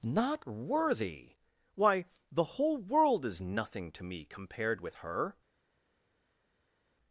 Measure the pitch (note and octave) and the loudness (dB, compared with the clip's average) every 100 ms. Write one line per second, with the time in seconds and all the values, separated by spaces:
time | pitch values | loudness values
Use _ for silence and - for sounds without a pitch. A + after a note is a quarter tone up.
0 | A2+ D#3+ B3+ D4+ - G#2+ C#3 D4 D#4+ A#2 | 2 2 2 -2 -6 -8 -2 0 0 0
1 | G2 D2 A#1+ _ _ _ _ - G#3 F#3+ | -2 -6 -18 _ _ _ _ 2 4 4
2 | F3+ - _ D3 D#3+ - D4+ D4 F#3 D4 | -4 -20 _ 0 0 2 2 2 2 6
3 | D#4 G#3+ B2+ F2 F2+ G#2 - G#2+ E2+ - | 6 4 0 -4 -2 -2 -2 -6 -8 -8
4 | F2+ F2 D2+ - G2 - A2 G2+ E2+ - | -8 -8 -10 -14 -12 -4 -2 -2 -4 -8
5 | E2 F#2 F3 - _ _ _ _ _ _ | -6 -2 -4 -6 _ _ _ _ _ _
6 | _ _ _ _ _ _ _ _ _ _ | _ _ _ _ _ _ _ _ _ _
7 | _ | _